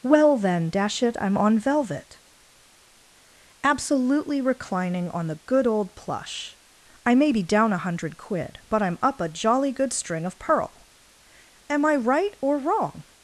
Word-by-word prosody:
Well, 300 +1 +6
then, 175 -6 0
dash 200 +5 -1
it, 235 -1 +2
I'm 200 0 0
on 215 +2 +4
velvet. 275 +3 -2 1.4
Absolutely 285 +1 +1
reclining 185 -9 -2
on 170 0 -5
the 155 -1 -7
good 260 0 +2
old 210 -3 -1
plush! - - -8 0.5
I 240 0 +5
may 295 +3 +6
be 215 -8 +1
down 210 +4 +3
a - - 0
hundred 170 -3 -6
quid, 185 -8 -7
but 220 -1 +1
I'm 180 -4 -1
up 265 -4 +1
a 170 -2 -3
jolly 235 - +1
good 265 +1 -2
string 170 -6 -3
of 185 - -8
pearl. 315 -2 -1 0.8
Am 295 +1 +2
I 310 -1 +4
right 285 - +1
or 285 +2 +1
wrong 355 +10 -2
230 Hz, 160 wpm, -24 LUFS, 185-275 Hz, 1.4 s, Well